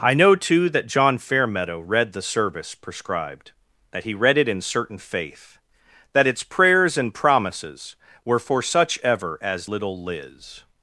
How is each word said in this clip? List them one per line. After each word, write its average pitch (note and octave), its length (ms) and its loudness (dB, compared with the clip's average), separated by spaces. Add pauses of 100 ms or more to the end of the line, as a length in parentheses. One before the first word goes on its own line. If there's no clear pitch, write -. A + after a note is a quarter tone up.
I B2+ 120 4
know, F#3+ 200 8
too, F3 340 0
that D3 180 -4
John C3+ 320 2
Fairmeadow F#2+ 600 -2
read G#2 340 -2
the F#2+ 100 -8
service F#2+ 500 -4
prescribed D#2+ 760 -10 (400)
that F#2 120 -8
he A2 120 -8
read B2 200 4
it C#3+ 140 2
in G2 120 -4
certain - 360 -6
faith - 640 -10 (540)
that C#3 120 6
its B2+ 160 -2
prayers F#3 560 2
and A#2+ 160 -4
promises F#2+ 840 -2 (300)
were A#2+ 140 0
for C3 240 -2
such E3+ 400 0
ever F#2+ 400 -2
as F#2+ 260 -6
little G2+ 360 -6
Liz. C#2 600 -12 (200)